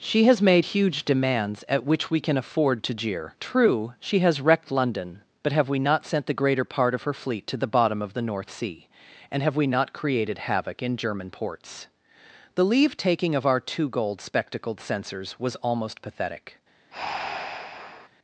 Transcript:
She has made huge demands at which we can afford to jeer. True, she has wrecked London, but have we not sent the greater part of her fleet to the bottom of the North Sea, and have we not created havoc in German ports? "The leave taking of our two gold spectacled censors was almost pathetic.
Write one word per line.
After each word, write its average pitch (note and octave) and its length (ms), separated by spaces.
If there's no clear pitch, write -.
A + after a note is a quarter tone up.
She A3 200
has A3+ 180
made F3+ 240
huge G3 400
demands B2+ 640
at C3+ 160
which D3+ 260
we D#3+ 120
can C#3+ 160
afford C3 460
to B2 100
jeer. G2+ 440
True, B2+ 640
she G3 200
has E3+ 200
wrecked D#3 320
London, G#2 480
but D3 100
have C#3+ 160
we C#3 100
not C#3+ 280
sent D3+ 200
the C3+ 140
greater C#3 240
part B2 300
of B2 80
her D3 100
fleet A#2+ 360
to B2 100
the A#2 100
bottom G#2+ 340
of G2+ 120
the B2 80
North G#2 280
Sea, F2+ 380
and C#3+ 120
have C#3+ 160
we D3+ 80
not C3 260
created A2+ 460
havoc F#2+ 440
in B2 140
German G2+ 360
ports? - 580
"The F3+ 100
leave B3+ 320
taking F3 380
of C3+ 140
our B2+ 120
two D3+ 300
gold G#2 320
spectacled A2+ 580
censors G2 600
was A#2+ 240
almost A#2 400
pathetic. - 560